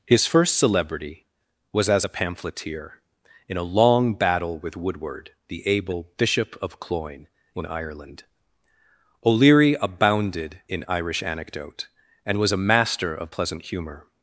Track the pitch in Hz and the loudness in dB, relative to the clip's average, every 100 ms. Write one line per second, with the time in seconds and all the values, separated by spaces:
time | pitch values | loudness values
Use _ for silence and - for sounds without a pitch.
0 | - 123 - 165 170 - 127 92 80 80 | 6 4 6 4 2 2 2 2 -2 -8
1 | 76 80 _ _ _ _ _ 104 101 101 | -10 -14 _ _ _ _ _ -2 2 2
2 | 92 - 87 87 85 - 80 78 76 - | 0 -4 -6 -4 -10 -10 -10 -10 -12 -20
3 | _ _ _ _ - 95 87 95 120 120 | _ _ _ _ -8 -6 0 4 6 6
4 | 123 101 95 87 85 82 85 87 90 76 | 2 0 0 0 -2 -6 -10 -6 -6 -6
5 | 76 67 - _ _ 85 98 101 92 87 | -10 -12 -16 _ _ -6 0 0 -2 -8
6 | 85 - 117 - 110 - 92 - - 85 | -8 -2 0 0 -4 -6 -10 -10 -6 -6
7 | 76 71 76 _ _ - 82 82 80 76 | -6 -14 -20 _ _ -10 -8 -8 -8 -10
8 | 71 73 _ _ _ _ _ _ _ _ | -16 -20 _ _ _ _ _ _ _ _
9 | _ _ 117 113 139 147 147 143 101 92 | _ _ 0 6 8 8 4 0 -4 2
10 | 104 104 104 85 80 - _ 90 - 90 | 2 4 0 -4 -10 -12 _ -10 -4 -4
11 | 85 80 95 80 80 76 73 - - _ | -2 -4 -6 -6 -8 -12 -12 -14 -16 _
12 | _ _ 104 101 104 98 98 113 113 - | _ _ -4 0 0 0 4 2 2 -2
13 | 87 78 82 - 87 80 - 95 80 71 | -6 -6 -10 -6 -6 -6 -8 -8 -8 -12
14 | _ _ | _ _